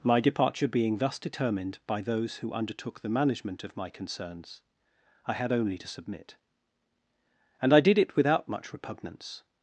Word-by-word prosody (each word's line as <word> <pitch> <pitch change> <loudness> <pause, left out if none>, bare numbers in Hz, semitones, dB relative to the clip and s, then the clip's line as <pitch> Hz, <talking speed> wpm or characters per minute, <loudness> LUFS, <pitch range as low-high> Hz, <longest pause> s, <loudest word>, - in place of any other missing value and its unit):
My 120 -1 +5
departure 140 +2 +2
being 115 -4 +1
thus 135 +4 -1
determined 100 -8 -3
by 105 -1 -3
those 115 +2 -3
who 115 - -7
undertook 115 +1 -7
the 110 - -6
management 115 -6 -1
of - - -12
my - - -6
concerns, 85 -1 -10 0.7
I - - 0
had 125 0 -3
only 110 -6 0
to 90 - -12
submit; - - -12 1.2
and 130 +2 +4
I 150 - +12
did 200 +5 +6
it 195 - +3
without 150 +2 +4
much - - -8
repugnance. - - -12
115 Hz, 160 wpm, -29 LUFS, 105-135 Hz, 1.2 s, I